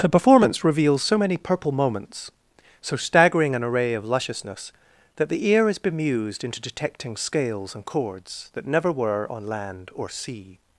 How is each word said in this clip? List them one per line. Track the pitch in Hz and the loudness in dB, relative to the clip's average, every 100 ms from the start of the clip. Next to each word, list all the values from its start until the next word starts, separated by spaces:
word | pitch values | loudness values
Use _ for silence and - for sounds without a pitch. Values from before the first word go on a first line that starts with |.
The | 175 | 4
performance | 175 247 262 165 - | 4 8 8 8 4
reveals | 160 151 147 139 | 0 4 2 2
so | - | 2
many | 214 196 175 | 0 2 -2
purple | - 185 151 | -2 -2 -2
moments, | 135 139 104 - - - _ _ _ _ _ | 0 0 -2 -10 -16 -18 _ _ _ _ _
so | - | -6
staggering | 139 - 175 175 175 147 | -6 2 6 6 6 0
an | 127 | 0
array | 120 123 123 | 0 0 0
of | 113 | -2
lusciousness, | 107 127 - 117 104 95 - _ _ _ _ - | -2 -2 -2 -10 -10 -12 -14 _ _ _ _ -4
that | 156 | -2
the | 165 202 | 0 2
ear | 220 220 | 4 4
is | 196 | 0
bemused | 196 160 156 120 107 98 | -4 -2 0 0 -2 -6
into | 123 - | -8 -8
detecting | - - 151 - 127 | -12 -6 -8 -6 -12
scales | 107 - 160 127 104 95 | -8 -4 -2 -2 -4 -10
and | 110 | -12
chords | - 160 113 92 - - - | -4 -2 -2 -8 -14 -18 -12
that | - | -12
never | - 156 180 | -2 0 0
were | 143 110 104 104 | 0 -2 -2 -4
on | 113 104 | -8 -6
land | 107 101 92 92 | -6 -8 -12 -14
or | - 104 | -12 -10
sea. | - - 113 95 92 _ | -10 -12 -12 -16 -20 _